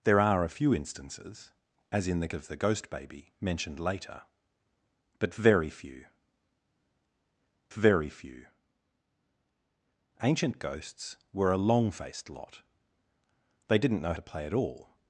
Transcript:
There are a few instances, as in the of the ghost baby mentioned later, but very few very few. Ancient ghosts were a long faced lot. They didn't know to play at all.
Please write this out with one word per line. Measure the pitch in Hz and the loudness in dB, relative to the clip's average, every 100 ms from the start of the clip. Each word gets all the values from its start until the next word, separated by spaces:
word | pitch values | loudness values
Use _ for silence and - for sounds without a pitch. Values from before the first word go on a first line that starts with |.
There | - 101 | 6 6
are | 104 95 | 6 2
a | 85 | 0
few | - 147 | 0 0
instances, | 92 73 - 69 - 87 113 - _ _ _ _ | 0 -2 -14 -16 -4 -4 -4 -20 _ _ _ _
as | 104 90 | -2 0
in | 87 | 0
the | 80 | -2
of | 80 - | -6 -10
the | 76 | -2
ghost | 101 107 - | 0 -2 -6
baby | 69 67 71 - _ | -12 -12 -18 -20 _
mentioned | 98 85 - 71 | -4 -4 -6 -6
later, | 87 95 - - - _ _ _ _ _ _ _ _ _ | -6 -6 -12 -18 -20 _ _ _ _ _ _ _ _ _
but | 101 | -4
very | 98 110 101 78 | 6 6 6 2
few | - 71 65 - _ _ _ _ _ _ _ _ _ _ _ _ _ _ _ _ | -8 -18 -18 -20 _ _ _ _ _ _ _ _ _ _ _ _ _ _ _ _
very | - 107 92 76 | 4 4 4 0
few. | - 71 64 62 _ _ _ _ _ _ _ _ _ _ _ _ _ _ _ _ _ | -10 -18 -18 -20 _ _ _ _ _ _ _ _ _ _ _ _ _ _ _ _ _
Ancient | 120 160 151 - | -2 0 -2 -4
ghosts | 69 73 - - - - _ | -10 -10 -14 -16 -18 -18 _
were | 95 95 | 0 2
a | 95 | 2
long | 101 120 110 | 2 2 2
faced | - 67 - - | -4 -14 -14 -16
lot. | 67 - - _ _ _ _ _ _ _ _ _ _ - | -16 -16 -20 _ _ _ _ _ _ _ _ _ _ 2
They | 107 | 2
didn't | 117 101 | 4 0
know | 82 | -2
to | 80 | -4
play | - 80 76 | -6 -10 -4
at | |
all. | 110 92 64 - _ | -2 -4 -8 -20 _